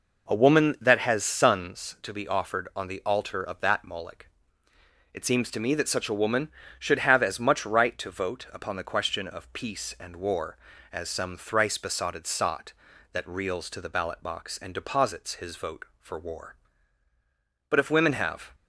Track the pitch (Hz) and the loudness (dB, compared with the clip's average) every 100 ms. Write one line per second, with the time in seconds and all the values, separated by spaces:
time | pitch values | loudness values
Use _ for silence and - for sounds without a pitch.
0 | _ _ - 107 135 156 151 - 113 120 | _ _ -2 6 8 8 6 2 4 6
1 | 127 110 - - 131 98 87 - - - | 4 0 0 4 4 4 -2 -12 -14 -12
2 | - 104 98 95 92 95 90 95 95 95 | -10 -10 -2 -2 -2 -8 -8 -8 -8 -6
3 | 107 104 - 98 92 95 95 104 - 85 | 0 0 0 -6 -6 -2 0 0 -2 -10
4 | 87 - - _ _ _ _ _ _ _ | -10 -16 -20 _ _ _ _ _ _ _
5 | _ 101 - 123 117 113 113 151 - 127 | _ -8 0 0 0 -4 0 0 0 -2
6 | - 104 107 120 151 - - - - 139 | -2 0 2 2 -2 -12 -20 -12 0 2
7 | 143 131 104 98 120 147 104 113 120 - | 6 6 4 2 2 2 4 4 4 0
8 | 98 90 92 127 - 92 - 95 - 107 | -10 -4 -4 -4 -12 -10 -8 -8 -2 -2
9 | - - 92 87 - - 117 101 - - | -2 -4 -6 -12 -12 -10 -8 -8 -10 -10
10 | 90 87 98 90 80 - - - - 90 | -14 -4 -2 0 -2 -10 -20 -20 -10 -8
11 | 87 - 92 90 - 110 107 - 98 - | -6 -4 -4 -6 0 2 2 0 -4 -4
12 | 90 85 - - 90 80 - - - - | -4 -4 -6 0 0 -2 -12 -20 -20 -20
13 | _ 90 90 90 95 90 - - 87 90 | _ -8 -6 -4 -2 -4 -6 -10 -4 -2
14 | 85 - 85 82 - - 95 92 - 139 | -2 -6 -8 -10 -10 -12 -8 -10 -2 2
15 | 127 82 - - 87 85 82 80 - _ | 2 0 -12 -10 -10 -8 -10 -10 -18 _
16 | - 82 85 80 - - _ _ _ _ | -12 -10 -8 -10 -14 -20 _ _ _ _
17 | _ _ _ _ _ _ _ 143 139 156 | _ _ _ _ _ _ _ 2 4 4
18 | 160 127 85 78 - - | 4 2 -2 -4 -16 -20